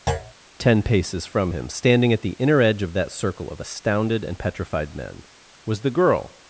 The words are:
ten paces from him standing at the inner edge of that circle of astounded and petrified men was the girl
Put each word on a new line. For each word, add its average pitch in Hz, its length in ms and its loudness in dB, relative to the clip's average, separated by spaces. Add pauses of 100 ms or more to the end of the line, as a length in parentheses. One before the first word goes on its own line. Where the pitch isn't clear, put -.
(580)
ten 110 240 4
paces 92 440 0
from 95 280 -2
him 65 160 -6
standing 120 460 4
at 104 80 0
the - 100 -2
inner 139 300 2
edge 110 200 2
of 85 120 -4
that 90 180 -2
circle - 380 -6
of 80 100 -12
astounded 110 640 -2
and 90 160 -8
petrified 78 560 -4
men 50 300 -12 (400)
was 107 160 -2
the 135 80 0
girl 127 460 2 (140)